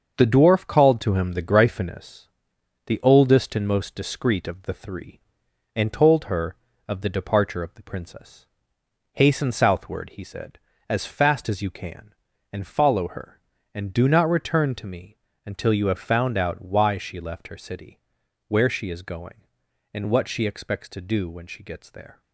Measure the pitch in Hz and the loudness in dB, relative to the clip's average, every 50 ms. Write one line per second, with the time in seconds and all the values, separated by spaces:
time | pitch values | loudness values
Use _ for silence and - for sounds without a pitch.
0 | _ _ _ - 127 113 110 135 147 175 185 185 - - - 147 143 135 123 113 | _ _ _ 2 2 4 6 6 6 6 6 4 0 0 4 6 6 6 4 2
1 | - 117 95 95 92 90 87 90 82 - 101 107 113 120 - - 95 85 - - | 0 0 0 0 0 -2 -4 -6 -2 4 4 6 6 4 2 -4 -8 -8 -8 -14
2 | - - - - _ _ _ _ _ _ _ _ _ _ _ _ _ - 113 - | -18 -20 -20 -20 _ _ _ _ _ _ _ _ _ _ _ _ _ -6 -4 0
3 | - 131 135 139 139 127 131 127 - - - 113 101 101 101 101 95 - _ - | 4 6 6 6 8 6 4 4 4 0 -4 -4 0 0 0 -2 -2 -4 _ -10
4 | 95 - - - - 127 107 90 - 92 90 92 - 98 95 _ - - 95 85 | -10 -10 -10 -4 -2 -2 -2 -2 -4 -8 -12 -10 -10 -10 -10 _ -10 -10 -10 -10
5 | - - - _ _ _ _ _ _ _ _ _ _ _ _ 113 107 107 - - | -12 -14 -20 _ _ _ _ _ _ _ _ _ _ _ _ -2 -2 -2 2 4
6 | 151 156 160 156 - - 95 85 82 82 - _ _ _ _ _ _ - 104 95 | 6 6 6 4 0 -4 -4 -4 -4 -6 -8 _ _ _ _ _ _ -8 -8 -4
7 | 101 101 92 98 - - - 104 101 - - 90 85 82 _ - - - - 92 | -4 -4 -4 -4 -2 2 2 2 2 2 -4 -8 -8 -8 _ -20 -16 -10 -10 -10
8 | 87 - - - - - - - _ _ _ _ _ _ _ _ _ _ _ _ | -10 -12 -16 -20 -20 -20 -20 -20 _ _ _ _ _ _ _ _ _ _ _ _
9 | _ _ _ - 135 143 139 - 143 127 - - 120 107 95 - - - 85 87 | _ _ _ 4 4 4 4 2 -4 -4 0 2 2 2 2 0 -2 -10 -10 -10
10 | 85 - - - 95 - - 87 80 - _ _ _ _ _ _ _ _ 110 101 | -10 -12 -14 -16 -16 -14 -14 -14 -14 -14 _ _ _ _ _ _ _ _ -4 -4
11 | - - - - 143 147 147 - - - 104 - 101 95 _ - - 87 85 - | -4 -10 -2 2 2 2 2 0 -2 -4 -4 -4 -4 -8 _ -10 -14 -14 -14 -16
12 | - - _ _ _ _ _ _ _ _ - 101 92 - _ - 147 143 120 98 | -20 -20 _ _ _ _ _ _ _ _ -10 -10 -10 -6 _ 0 2 2 2 0
13 | 87 87 - - - _ _ _ _ _ _ _ _ _ _ 107 101 101 95 120 | -2 -4 -8 -12 -16 _ _ _ _ _ _ _ _ _ _ -8 -8 -2 0 2
14 | 123 135 151 165 170 160 175 165 _ - - 160 151 139 123 - - 98 90 87 | 2 4 4 2 2 2 0 -2 _ -2 -2 0 0 0 -4 -8 -10 -12 -14 -14
15 | 92 101 _ _ _ _ _ _ _ 107 101 - - 117 107 101 101 98 92 - | -16 -20 _ _ _ _ _ _ _ -14 -12 -2 0 0 2 2 2 0 0 -2
16 | - - 113 117 127 131 113 98 90 87 87 92 92 92 95 104 107 107 101 95 | -2 0 0 0 0 0 0 -2 -2 -2 -4 -6 -10 -2 0 2 2 2 0 -4
17 | - - - 87 85 85 85 - _ - 98 95 - - 92 90 90 - _ _ | -10 -12 -12 -10 -10 -10 -12 -12 _ -18 -18 -18 -12 -12 -12 -12 -12 -20 _ _
18 | _ _ _ _ _ _ _ _ _ _ 107 107 120 127 - - - 92 87 85 | _ _ _ _ _ _ _ _ _ _ 0 2 2 2 -2 -4 -8 -8 -8 -10
19 | 92 - 87 82 85 - - _ _ _ _ _ _ _ _ _ _ _ - 104 | -10 -12 -12 -12 -12 -16 -18 _ _ _ _ _ _ _ _ _ _ _ -8 -6
20 | 104 104 110 131 147 - - - 110 104 - - - - 104 - - - - 98 | -2 0 0 0 0 -2 -6 -4 -4 -4 -6 -8 -8 -8 -8 -8 -8 -16 -16 -16
21 | 92 92 110 104 92 85 85 87 85 87 - - 101 - 82 - _ - _ - | -6 -4 -4 -4 -4 -6 -10 -14 -16 -16 -18 -18 -16 -16 -16 -16 _ -20 _ -20
22 | - - - _ _ _ | -20 -20 -20 _ _ _